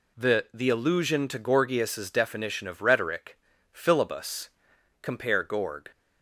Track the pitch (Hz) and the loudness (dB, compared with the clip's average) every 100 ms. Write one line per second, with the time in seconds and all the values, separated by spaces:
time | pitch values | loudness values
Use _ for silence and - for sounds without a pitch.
0 | _ - 123 113 - 110 127 117 135 175 | _ -2 4 4 2 -2 0 2 2 0
1 | 147 151 135 123 110 135 127 123 113 - | 0 -2 -2 -6 2 2 4 0 -2 -4
2 | 98 120 113 107 107 - 95 85 110 127 | -2 0 0 -2 -6 -6 -10 -2 4 4
3 | 85 85 - - _ _ _ - - 160 | 2 -6 -12 -20 _ _ _ -2 2 2
4 | - 71 - - - _ _ _ _ _ | 2 -4 -8 -10 -12 _ _ _ _ _
5 | - 120 127 101 - 104 92 73 - _ | -10 -6 0 0 0 -2 -4 -6 -16 _
6 | _ _ | _ _